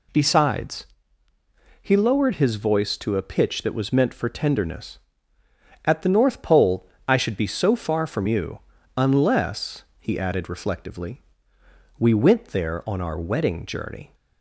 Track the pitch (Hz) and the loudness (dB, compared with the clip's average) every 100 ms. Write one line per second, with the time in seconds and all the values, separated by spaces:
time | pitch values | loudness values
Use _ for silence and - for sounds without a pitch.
0 | _ 151 139 165 147 101 - - - _ | _ 0 2 2 2 -2 -8 -14 -18 _
1 | _ _ _ _ _ _ _ _ - 196 | _ _ _ _ _ _ _ _ 2 2
2 | 220 277 269 196 135 107 107 104 104 - | 4 2 0 2 0 2 2 2 0 -4
3 | - 98 - - 117 - 110 - 104 131 | -2 -2 -2 0 0 0 -4 -4 0 2
4 | 123 - 120 - 151 131 85 80 - - | 0 -2 -6 -2 0 0 -2 -6 -14 -20
5 | _ _ _ _ _ _ _ _ - 160 | _ _ _ _ _ _ _ _ -2 0
6 | 185 196 269 - - 160 98 92 - _ | 2 4 2 0 4 4 6 0 -8 _
7 | - 131 - 104 104 - 185 233 - 160 | 0 0 0 -4 -4 0 0 0 -2 -4
8 | 160 - 101 113 80 - _ _ _ - | -2 -4 -2 -2 -4 -10 _ _ _ -2
9 | 135 139 165 247 95 107 - - _ _ | 2 2 2 0 -2 -6 -12 -14 _ _
10 | - 101 92 90 87 87 101 87 - - | -6 -4 -2 -4 -6 -6 -4 -6 -8 -10
11 | 87 131 _ _ _ _ _ _ _ _ | -10 -10 _ _ _ _ _ _ _ _
12 | 117 110 143 240 - 98 80 85 - 95 | 2 4 4 4 0 -4 -2 -4 -4 -4
13 | 85 80 85 123 123 82 - - - - | -4 -6 -4 -2 -2 -4 -8 -10 -10 -12
14 | - _ _ _ | -18 _ _ _